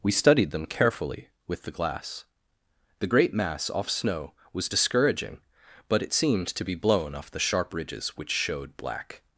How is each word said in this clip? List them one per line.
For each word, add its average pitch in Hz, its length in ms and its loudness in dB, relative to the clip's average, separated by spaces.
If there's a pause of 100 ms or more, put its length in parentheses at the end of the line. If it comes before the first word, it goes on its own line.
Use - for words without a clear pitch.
We 104 80 4
studied 131 400 6
them 78 140 -4
carefully - 640 0 (180)
with 87 160 -6
the - 80 -10
glass. - 540 -6 (760)
The - 80 -2
great 135 260 2
mass 87 360 -2
off - 200 -4
snow 82 440 -4 (200)
was 90 160 -4
discouraging, 123 720 0 (480)
but 107 160 2
it - 100 -4
seemed 113 360 2
to - 160 -6
be 92 100 -2
blown 82 400 2
off 71 160 -10
the 78 80 -8
sharp - 340 0
ridges 78 360 -6
which - 220 -10
showed 71 460 -4
black. - 440 -8 (160)